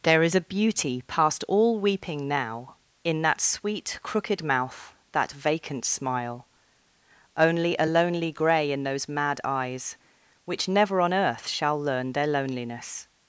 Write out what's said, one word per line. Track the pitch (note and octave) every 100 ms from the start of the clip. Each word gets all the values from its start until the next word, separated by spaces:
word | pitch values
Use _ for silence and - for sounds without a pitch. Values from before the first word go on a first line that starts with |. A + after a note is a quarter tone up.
There | E3+ D#3+
is | E3
a | F#3
beauty | D#3+ F#3+ A3 - C#3+ B2 -
past | - D#3 - -
all | G3+ A#3 A3
weeping | G3+ G3 - D3+ C#3+
now | C#3+ A#2 A2+ B2 - _ _
In | E3 D#3
that | D#3+ -
sweet, | - - G#3 G#3+ - -
crooked | - G#3+ - G3+
mouth, | D#3 C3 B2+ - - _ _
that | D3+ B2
vacant | C#3+ D3+ D#3 - C#3
smile; | - - C3+ B2+ A#2+ A#2+ - _ _ _ _ _ _ - _
Only | - D#3+ E3+ E3+ -
a |
lonely | D#3+ E3 F3 E3+ E3
grey | D#3 D#3+ D#3+ D3
in | C#3
those | C#3 C#3 -
mad | D3 D3 C#3+
eyes, | - C3+ B2+ B2+ - - _ _ _ _
Which | - F3 -
never | G3 G#3 F#3+
on | F3
earth | F#3 F3 A2+ -
shall | - D3 D3+
learn | D3 B2+ B2+
their | C#3 D3
loneliness. | D3 C3+ B2+ A#2+ A#2+ - - - _